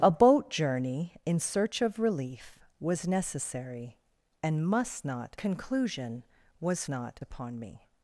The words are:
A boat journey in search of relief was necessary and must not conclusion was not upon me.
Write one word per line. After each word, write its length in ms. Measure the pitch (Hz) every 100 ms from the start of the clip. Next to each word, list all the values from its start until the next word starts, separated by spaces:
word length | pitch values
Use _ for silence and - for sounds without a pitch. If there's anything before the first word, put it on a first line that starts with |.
A 60 | 190
boat 400 | 160 240 285 -
journey 640 | - 147 127 127 131 170 - -
in 120 | 170
search 400 | - 202 214 -
of 200 | 233 214
relief 580 | 226 165 127 120 - - - _
was 280 | 156 175 175
necessary 920 | 190 185 139 - 127 127 120 120 - _ _ _ _
and 260 | 160 156 165
must 380 | 220 247 -
not 320 | 143 123 120 -
conclusion 880 | 202 185 - 262 247 - 123 117 - _ _ _
was 260 | 170 180 -
not 320 | 135 120 -
upon 360 | - - 123 120
me. 300 | 110 - _ _